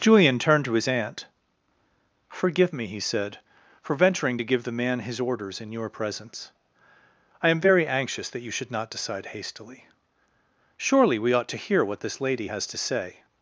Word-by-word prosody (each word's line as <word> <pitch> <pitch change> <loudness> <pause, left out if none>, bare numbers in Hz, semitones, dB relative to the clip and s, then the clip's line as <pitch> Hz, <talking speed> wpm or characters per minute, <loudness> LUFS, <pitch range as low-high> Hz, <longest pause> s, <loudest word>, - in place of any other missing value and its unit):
Julian 190 - +8
turned 150 -1 +4
to 120 - -3
his 115 +1 +2
aunt. 120 -5 -2 1.0
"Forgive 180 -1 +1
me," 120 -6 -5
he 105 +2 -9
said, 100 +1 -3 0.5
"for - - -2
venturing 180 -9 +3
to 120 - -4
give 125 0 +1
the 120 -1 -5
man 125 0 0
his 120 +2 -7
orders 115 -6 -4
in 110 -1 -12
your 110 -1 -6
presence. 105 +1 -8 0.9
I 165 - +6
am 165 0 +3
very 185 -2 +6
anxious 130 -2 -2
that - - -8
you 120 -1 -11
should 130 +5 -5
not 110 -1 -5
decide - - -6
hastily. - - -12 0.9
Surely 265 - +5
we 120 +3 +2
ought 120 -1 +1
to - - -5
hear 200 -3 +2
what 100 0 -5
this - - -6
lady 130 -6 -2
has - - -4
to - - -9
say?" - - -4
125 Hz, 185 wpm, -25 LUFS, 110-155 Hz, 1.0 s, Julian